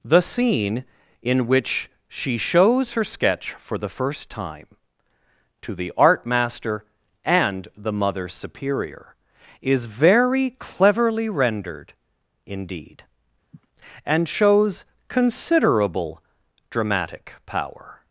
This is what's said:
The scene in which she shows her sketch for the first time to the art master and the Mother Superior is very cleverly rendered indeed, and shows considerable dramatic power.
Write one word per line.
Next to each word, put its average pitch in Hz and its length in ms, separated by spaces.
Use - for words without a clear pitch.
The 151 180
scene 131 600
in 127 240
which 127 440
she - 280
shows 220 580
her 220 100
sketch - 500
for - 240
the 101 120
first - 420
time 80 340
to 104 140
the 87 200
art 160 300
master 120 600
and 113 440
the 104 160
Mother 98 340
Superior 98 880
is 127 240
very 233 720
cleverly 220 720
rendered 107 640
indeed, 92 560
and 160 200
shows 208 600
considerable 113 1120
dramatic 104 640
power. - 540